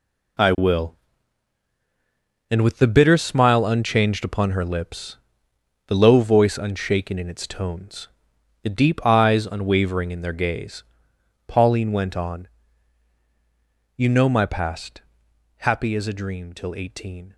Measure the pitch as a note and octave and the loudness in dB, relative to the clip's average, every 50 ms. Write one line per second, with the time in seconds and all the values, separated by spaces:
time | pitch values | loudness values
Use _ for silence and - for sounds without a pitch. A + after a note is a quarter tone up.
0 | _ _ _ _ _ _ _ - G#2 F#2+ F#2 F#2+ F#2+ F#2 F2 E2 E2 E2 _ _ | _ _ _ _ _ _ _ 2 2 2 4 4 2 2 2 0 -2 -6 _ _
1 | _ _ _ _ _ _ _ _ _ _ _ _ _ _ _ _ _ _ _ _ | _ _ _ _ _ _ _ _ _ _ _ _ _ _ _ _ _ _ _ _
2 | _ _ _ _ _ _ _ _ _ _ A#2 A2+ A2 A#2 - - C3 A#2 G#2 C#3+ | _ _ _ _ _ _ _ _ _ _ 0 2 2 2 2 2 0 4 6 6
3 | D3 D3+ E3+ E3 - - - C3 B2 B2 A#2+ A#2 A2 G#2 A2+ A#2 A2+ - - A#2 | 6 6 4 2 0 -2 0 2 4 4 4 4 2 0 0 -2 -2 0 0 0
4 | G#2+ G#2+ G2+ - - F#2+ - - G2+ G2 F#2+ F#2+ F2 F2 F2 E2+ E2+ _ - - | 0 0 -2 -4 -6 -6 -2 -2 -2 -2 -2 -4 -4 -2 -4 -6 -6 _ -12 -16
5 | - - - _ _ _ _ _ _ _ _ _ _ _ _ _ _ _ G2+ F#2+ | -16 -16 -18 _ _ _ _ _ _ _ _ _ _ _ _ _ _ _ 2 6
6 | G#2 A2+ B2+ B2+ A2+ G#2+ A2 G#2+ G#2 G2+ - - F2 G2+ G2 - - - G2+ G2 | 8 8 8 6 4 4 6 6 6 4 0 -4 -8 -8 -8 -8 -4 -2 -2 -2
7 | F#2+ - G2 F#2 F2 F2 E2+ - - - - - G2 F2+ E2+ F2 G2 G2+ - - | -2 -4 -8 -8 -8 -10 -10 -12 -14 -14 -8 -8 -6 -6 -6 -10 -14 -18 -18 -20
8 | - _ _ _ _ _ _ _ _ _ _ _ _ A2 G2 - C3+ D#3 E3 - | -20 _ _ _ _ _ _ _ _ _ _ _ _ -8 -2 0 0 0 0 0
9 | - A#2 A2+ A2+ A2+ A2 A2 A2 G#2+ F#2+ G2+ G2+ G2 F#2+ G2 F#2+ G2 F#2 F#2 F2+ | 0 2 4 4 4 4 2 0 -2 -4 -8 -6 -2 0 2 2 2 0 -2 -4
10 | F2+ F2 F2 F2 E2+ F2 E2 E2+ F2+ F2 E2 - G2+ - - - _ _ _ _ | -6 -6 -8 -8 -8 -8 -4 -4 -4 -4 -4 -6 -10 -14 -16 -20 _ _ _ _
11 | _ _ _ _ _ _ _ _ _ - - B2 A#2 A#2+ A#2+ A#2 A2+ G#2+ G#2 G2+ | _ _ _ _ _ _ _ _ _ -4 2 2 4 4 2 0 -2 -2 -2 -2
12 | G2 F#2+ - F#2 F2 F2 E2+ F2 F#2 _ _ _ _ _ _ _ _ _ _ _ | -4 -4 -4 -6 -6 -6 -8 -12 -14 _ _ _ _ _ _ _ _ _ _ _
13 | _ _ _ _ _ _ _ _ _ _ _ _ _ _ _ _ _ _ _ - | _ _ _ _ _ _ _ _ _ _ _ _ _ _ _ _ _ _ _ -2
14 | B2 A#2+ B2 B2+ C3 C3 B2+ A2+ G2+ - - - F2 D#2+ E2 - - - _ - | -2 0 2 2 2 2 2 0 0 -2 -2 -6 -6 -6 -6 -10 -16 -18 _ -20
15 | _ _ _ _ _ _ _ _ _ _ _ _ - B2+ A2+ - - A2+ G#2+ G#2+ | _ _ _ _ _ _ _ _ _ _ _ _ -2 -2 -2 -2 -4 -4 -4 -4
16 | G2+ A2 G2+ G2 G2+ F#2+ F#2+ F2+ F2 F2 F2 - - F2+ F2 G2 F#2 F#2+ _ - | -6 -6 -8 -8 -8 -8 -8 -10 -12 -14 -14 -12 -10 -10 -10 -10 -12 -12 _ -14
17 | - G2 F2+ F2 F2 F#2+ F#2+ | -14 -14 -14 -14 -16 -20 _